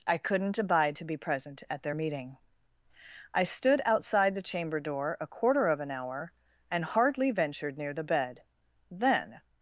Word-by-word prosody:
I 170 - +3
couldn't 195 +3 -1
abide 165 -8 +3
to 170 - -6
be 160 -1 -5
present 140 0 -4
at 140 - -6
their 145 0 -3
meeting. 145 -4 -5 1.0
I - - +3
stood 265 +10 +5
outside 205 -3 +4
the 195 - -4
chamber 170 -4 -3
door 145 +1 -4
a 155 - -6
quarter 250 - +2
of 155 -2 +2
an 145 -1 -7
hour, 135 +5 -7 0.4
and 175 -1 -1
hardly 265 - +3
ventured 145 - -2
near 145 -1 -5
the 160 - -5
bed, 125 -5 -1 0.5
then. 245 +9 +1
160 Hz, 170 wpm, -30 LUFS, 145-195 Hz, 1.0 s, stood